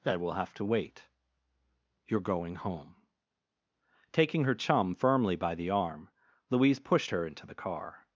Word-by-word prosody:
"That 90 Hz, -, +1 dB
will 85 Hz, -1 st, -3 dB
have 95 Hz, -1 st, -4 dB
to 100 Hz, -, -5 dB
wait. 115 Hz, +3 st, -2 dB, 1.0 s
You're 110 Hz, -, +1 dB
going 90 Hz, -3 st, -3 dB
home!" 85 Hz, -5 st, -8 dB, 1.2 s
Taking 155 Hz, -2 st, +3 dB
her 135 Hz, -1 st, +3 dB
chum 90 Hz, -2 st, +2 dB
firmly 125 Hz, -4 st, +3 dB
by 85 Hz, -1 st, -2 dB
the 85 Hz, +2 st, -5 dB
arm, 85 Hz, -6 st, -1 dB, 0.4 s
Louise 135 Hz, +2 st, +5 dB
pushed -, -, +2 dB
her 85 Hz, -, -1 dB
into 75 Hz, -3 st, -12 dB
the -, -, -16 dB
car. -, -, -8 dB
95 Hz, 155 wpm, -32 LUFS, 85-125 Hz, 1.2 s, Louise